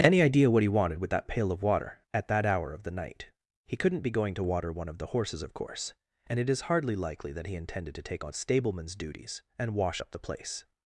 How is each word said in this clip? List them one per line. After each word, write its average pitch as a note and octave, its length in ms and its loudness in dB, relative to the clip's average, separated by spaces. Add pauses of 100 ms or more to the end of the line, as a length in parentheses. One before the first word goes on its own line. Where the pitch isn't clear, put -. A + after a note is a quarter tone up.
Any F3 200 8
idea C#3 260 8
what A2+ 140 6
he G#2 40 4
wanted G2 300 2
with F2+ 140 -4
that - 180 0
pail G2+ 240 0
of F2+ 100 -4
water G2 360 0 (160)
at G#2+ 140 -2
that G#2+ 180 2
hour F2 260 0
of D#2+ 120 -12
the F#2+ 60 -6
night? F2 380 -10 (380)
He - 100 -4
couldn't F3+ 240 0
be B2+ 100 -2
going G#2+ 260 0
to G#2 60 -4
'water' F2 300 0
one E2 160 -6
of D#2 80 -10
the D#2 120 -8
horses, G2 340 -2
of - 100 -10
course, - 400 -10 (340)
and A#2+ 140 -2
it B2 80 0
is C3+ 140 0
hardly D3 340 0
likely D#2 380 -6
that D#2+ 120 -8
he G2 80 -6
intended E2 420 -8
to E2 60 -10
take E2+ 220 -8
on D2 100 -8
stableman's F#2+ 640 -2
duties - 480 -10 (160)
and A2+ 160 -4
wash F#2 260 0
up - 120 -10
the - 80 -12
place." - 480 -10 (180)